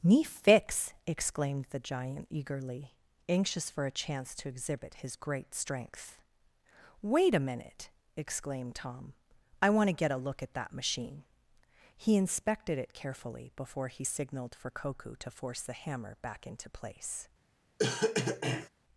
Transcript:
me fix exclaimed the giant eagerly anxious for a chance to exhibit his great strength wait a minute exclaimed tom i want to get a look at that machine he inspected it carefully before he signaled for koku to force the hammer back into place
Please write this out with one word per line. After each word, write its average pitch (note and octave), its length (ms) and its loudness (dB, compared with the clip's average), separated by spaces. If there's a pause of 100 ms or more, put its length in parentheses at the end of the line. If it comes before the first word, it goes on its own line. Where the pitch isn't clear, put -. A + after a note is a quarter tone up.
me A3 200 10
fix - 720 6 (100)
exclaimed C#3 640 0
the C#3 100 -4
giant B2+ 520 -4
eagerly C3+ 640 -6 (340)
anxious F3+ 400 2
for C#3+ 160 0
a C3 60 0
chance C3+ 420 -4
to - 160 -8
exhibit - 540 -6
his B2+ 120 -8
great - 380 -6
strength - 680 -6 (840)
wait C#4 320 6
a D#3+ 40 6
minute C3 520 -4 (240)
exclaimed C3 580 -6
tom B2+ 400 -10 (480)
i G3 80 8
want G#3 200 6
to E3+ 140 2
get D3 80 4
a C3+ 60 2
look C3+ 240 -4
at - 140 -10
that - 180 -6
machine C#3 500 -4 (720)
he G#3+ 220 4
inspected F#3+ 600 0
it - 140 -6
carefully B2 640 -8
before C3 340 -6
he - 140 -10
signaled C3 540 -6
for - 160 -10
koku B2 460 -8
to - 140 -10
force - 320 -8
the B2 100 -8
hammer B2 480 -8
back A#2 260 -10
into F#3+ 220 -14
place - 600 -10 (1700)